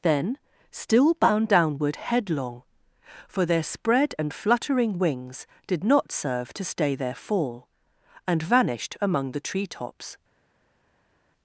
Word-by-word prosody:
Then, 170 Hz, -, +1 dB, 0.3 s
still 260 Hz, +8 st, +4 dB
bound 220 Hz, -8 st, +3 dB
downward 155 Hz, -6 st, +3 dB
headlong, 150 Hz, -, -2 dB, 0.6 s
for 185 Hz, -2 st, -1 dB
their 165 Hz, -1 st, +1 dB
spread 250 Hz, -, +2 dB
and 150 Hz, -1 st, -2 dB
fluttering 235 Hz, -, +1 dB
wings 130 Hz, -7 st, -2 dB, 0.2 s
did 180 Hz, -2 st, -2 dB
not 275 Hz, +6 st, +3 dB
serve 125 Hz, -3 st, -1 dB
to 195 Hz, -, -7 dB
stay 150 Hz, -6 st, +1 dB
their 130 Hz, -1 st, -4 dB
fall, 130 Hz, -, -3 dB, 0.6 s
and 170 Hz, -3 st, +1 dB
vanished 215 Hz, -, +1 dB
among 140 Hz, -10 st, 0 dB
the 145 Hz, -, -5 dB
tree 195 Hz, +5 st, -3 dB
tops. 125 Hz, -8 st, -10 dB
170 Hz, 125 wpm, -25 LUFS, 140-220 Hz, 0.6 s, still